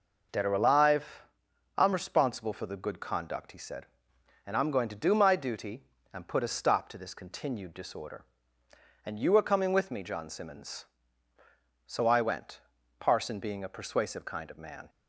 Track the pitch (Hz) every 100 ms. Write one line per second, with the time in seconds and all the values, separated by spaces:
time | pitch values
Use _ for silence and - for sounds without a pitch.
0 | _ _ _ 104 101 101 120 143 147 147
1 | - - - _ _ _ _ - 196 185
2 | - 160 131 - 113 101 98 98 104 95
3 | - 92 80 76 - - - 67 - _
4 | _ _ _ _ - 107 151 135 117 104
5 | 151 214 196 185 135 110 104 113 _ _
6 | _ 95 87 143 117 - - 101 - 92
7 | 92 - 90 - 143 113 90 87 90 92
8 | 76 - _ _ _ _ _ - _ _
9 | - 107 143 208 208 196 190 190 185 113
10 | 90 92 80 - 82 71 71 - - _
11 | _ _ _ _ _ _ _ _ _ -
12 | 113 120 113 76 - - _ _ _ _
13 | - 135 - 107 107 101 95 - 101 123
14 | 107 90 - 82 78 - 80 - - _